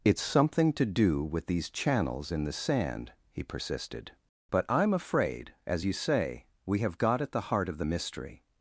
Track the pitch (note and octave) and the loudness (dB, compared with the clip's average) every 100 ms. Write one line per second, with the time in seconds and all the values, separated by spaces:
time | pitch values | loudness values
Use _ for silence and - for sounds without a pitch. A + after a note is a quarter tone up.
0 | G#2+ G2+ - D3+ D3+ - D#3+ - A#2+ F2+ | 4 2 2 4 4 4 2 2 0 4
1 | G2+ C#2+ D2+ D#2+ - F2 D#2 - D3 B2+ | 4 4 0 -2 0 -2 -2 -2 0 2
2 | C#2+ B1+ D2+ D#2+ D2 - - C3+ D2+ A1 | 0 -2 -4 -2 -2 -2 0 0 0 -4
3 | A#1+ _ _ - - - - C2 - A#1 | -10 _ _ -10 -8 -8 -6 -6 -6 -10
4 | A#1 - _ _ _ C3+ - B2+ G#3 F#3 | -12 -20 _ _ _ -2 2 2 2 0
5 | - D#3 E2+ A#1+ A#1+ _ - E2+ F#2+ F#2+ | 0 0 0 -2 -10 _ -4 -2 0 -2
6 | - C#3 D2 A#1+ _ _ - G2+ A2 E2 | 0 0 0 -6 _ _ -2 0 0 0
7 | A2+ B2+ C#3+ A#2 - G#2+ F2+ D#2 D#2 E2+ | 0 2 -2 -4 0 0 0 -2 -2 -2
8 | - - C2 C#2+ _ _ | -4 -10 -12 -14 _ _